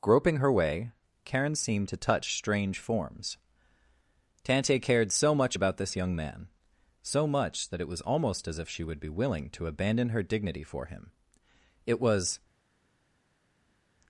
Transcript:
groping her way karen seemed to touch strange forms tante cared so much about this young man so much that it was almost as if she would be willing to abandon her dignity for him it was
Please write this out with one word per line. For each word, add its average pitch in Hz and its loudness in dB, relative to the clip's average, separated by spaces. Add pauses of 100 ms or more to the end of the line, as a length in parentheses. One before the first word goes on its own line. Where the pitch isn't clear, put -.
groping 147 6
her 139 4
way 90 2 (340)
karen 143 0
seemed 104 0
to - -6
touch - 0
strange 101 0
forms - -6 (1080)
tante 131 2
cared 113 2
so 151 4
much 131 2
about 95 0
this - -4
young 90 0
man 78 -8 (520)
so 151 0
much 139 -2
that 87 -6
it 80 -2
was 87 -6
almost 123 -2
as 80 -6
if 80 -8
she - -8
would 80 -6
be 78 -8
willing 85 -2
to 82 -6
abandon 107 0
her 113 -2
dignity 92 -4
for 65 -8
him - -16 (760)
it 117 0
was 104 2 (1700)